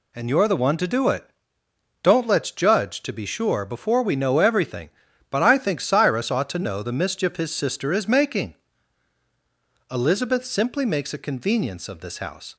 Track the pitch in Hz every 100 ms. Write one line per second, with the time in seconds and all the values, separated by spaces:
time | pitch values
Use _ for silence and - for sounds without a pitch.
0 | _ 120 117 147 208 120 127 156 180 247
1 | 254 107 - _ _ _ _ _ _ _
2 | - 247 233 196 - - 180 214 98 -
3 | - 101 101 - 226 117 98 120 - 240
4 | 220 139 135 139 202 220 160 95 80 _
5 | _ _ _ 139 180 262 233 165 - 196
6 | 208 113 - 131 143 175 175 98 107 120
7 | 185 - 185 - 160 - 139 - 135 190
8 | 185 254 285 214 98 - _ _ _ _
9 | _ _ _ _ _ _ _ _ _ 127
10 | 127 202 233 247 - - 240 285 254 151
11 | 143 151 - 131 - 233 131 92 - 85
12 | 90 - 90 76 -